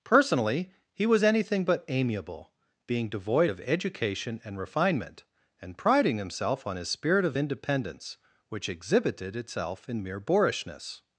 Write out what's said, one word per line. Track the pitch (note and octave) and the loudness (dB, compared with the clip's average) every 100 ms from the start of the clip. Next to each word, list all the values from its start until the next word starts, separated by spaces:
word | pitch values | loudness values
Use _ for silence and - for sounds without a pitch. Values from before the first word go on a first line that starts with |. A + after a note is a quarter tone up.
Personally, | - B3+ C#4 C#3 G#2+ C#3 F#3 _ _ | 8 6 6 2 2 0 -4 _ _
he | - | -2
was | A3 A3 | 4 6
anything | G#3+ A3+ G#3+ G3 | 6 4 2 0
but | F3+ E3+ - | 2 0 0
amiable, | C3 B2+ G#2 E2+ D#2+ D#2 _ _ _ - | 0 2 0 -4 -12 -14 _ _ _ -4
being | A#2+ A2+ | -2 -2
devoid | G#2 F#2+ B2+ E3+ | -4 0 2 2
of | F#2 | 0
education | - E3+ F#3+ - A2 G2 - A2+ | -4 -2 -2 -2 -2 -2 -6 -8
and | A2+ G2 | -8 -8
refinement, | F#2 D3+ F#3 D3 D#2+ - _ _ _ _ | -6 0 0 0 -4 -14 _ _ _ _
and | F2+ F2 | -14 -2
priding | G#3+ C#4 A3 G#2+ | 2 4 4 0
himself | F#2+ - G2+ C3+ G2+ | -4 -4 -2 -2 -4
on | F#2 | -6
his | E2+ | -6
spirit | - D3+ F#3+ | -4 0 0
of | F3+ C3 | 0 -2
independence, | D3 C3 - C#3 G2 - - - _ _ _ | -4 -4 -2 -2 -4 -10 -16 -18 _ _ _
which | G#2+ - | -8 -8
exhibited | E2+ F#2 G3+ C#3 - F#2+ A2 | -10 2 2 2 -4 -8 -8
itself | A#2 A#2 E2+ F#2+ - | -8 -6 -6 -6 -6
in | A#2 | -6
mere | F#2+ G2 | -4 -6
boorishness. | G#2 F#3+ E3 - - C#2+ - - _ | 0 2 2 0 -10 -12 -14 -16 _